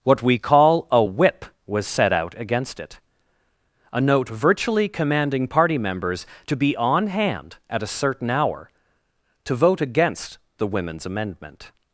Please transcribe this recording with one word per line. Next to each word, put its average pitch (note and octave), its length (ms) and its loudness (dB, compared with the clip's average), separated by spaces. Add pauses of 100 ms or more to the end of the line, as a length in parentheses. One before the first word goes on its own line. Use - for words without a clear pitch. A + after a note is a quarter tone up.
What C3 200 4
we B2 160 4
call D3+ 520 4
a A#2+ 120 6
whip G#2+ 420 0 (220)
was G#2 220 -4
set G2+ 260 2
out E2+ 240 -2
against A#2+ 420 -6
it, D#2 200 -16 (920)
a - 80 -4
note C3+ 300 2
virtually G3 580 0
commanding C#3+ 600 -2
party D#3+ 300 2
members F#2 500 -4 (200)
to D3 100 -2
be C#3 180 2
on C#3+ 320 0
hand F3 500 -4 (120)
at A2 140 -4
a G#2 40 -6
certain B2+ 420 -4
hour A#2+ 420 -2 (760)
to C3+ 100 -2
vote E3+ 260 4
against C#3+ 580 -2 (180)
the G#2+ 100 -2
women's F2 400 -4
amendment. F#2 640 -8 (220)